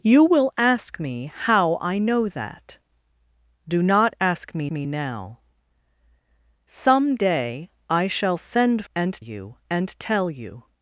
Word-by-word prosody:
You 260 +8 +8
will 290 -6 +4
ask 240 -4 +1
me 135 -2 -7
how 185 -7 +2
I 180 +3 -3
know 230 +1 +1
that. 200 - -11 0.9
Do 175 +1 0
not 205 +5 +4
ask 180 -2 -1
me 150 -2 -5
me 145 -3 -5
now. 125 -8 -7 1.3
Some 265 +1 +2
day 160 - -2 0.2
I 170 +3 +2
shall 190 -2 0
send 240 0 +1
and 175 -7 -3
you 110 0 -14
and 175 +2 -3
tell 200 -5 -1
you. 120 -3 -14
180 Hz, 135 wpm, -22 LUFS, 145-225 Hz, 1.3 s, You